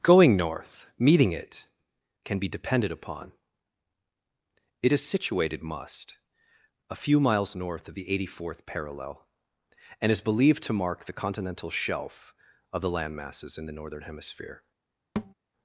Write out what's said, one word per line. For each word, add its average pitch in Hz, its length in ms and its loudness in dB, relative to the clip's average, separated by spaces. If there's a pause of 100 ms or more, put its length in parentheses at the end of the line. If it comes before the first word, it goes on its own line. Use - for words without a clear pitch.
Going 175 320 10
north, 82 520 -4 (100)
meeting 135 340 6
it - 360 -10 (580)
can 101 140 -4
be 95 80 -4
depended 107 440 -2
upon. 78 420 -10 (1500)
It 127 100 4
is 147 140 0
situated 80 580 -2
must - 580 -10 (720)
a - 60 -8
few 147 240 2
miles 107 340 2
north 87 360 -8
of 90 80 -12
the 92 120 -10
eighty 98 300 -2
fourth 82 300 -10
parallel, 71 580 -10 (760)
and 110 120 2
is 104 100 2
believed 127 420 4
to - 100 -2
mark 90 320 -2
the - 120 -10
continental 92 540 -6
shelf - 640 -6 (360)
of 87 120 -4
the 90 80 0
land 78 260 -2
masses 71 420 -10
in 78 100 -10
the 78 60 -10
Northern 76 280 -10
Hemisphere. - 640 -12 (1000)